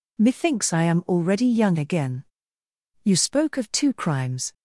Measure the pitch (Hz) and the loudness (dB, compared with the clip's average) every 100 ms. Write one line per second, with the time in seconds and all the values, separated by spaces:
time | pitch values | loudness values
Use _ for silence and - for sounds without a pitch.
0 | _ - 226 - 339 233 - 165 170 170 | _ 2 2 2 -2 -2 -2 0 2 2
1 | - 180 170 202 247 226 208 160 147 175 | 2 0 0 0 2 2 2 0 0 -2
2 | 131 127 - _ _ _ _ _ _ _ | -2 -6 -12 _ _ _ _ _ _ _
3 | 208 180 - 277 311 - 233 - 285 - | 0 0 0 0 -2 -4 -6 -2 -2 0
4 | 175 139 127 127 - _ | -2 -2 -2 -6 -8 _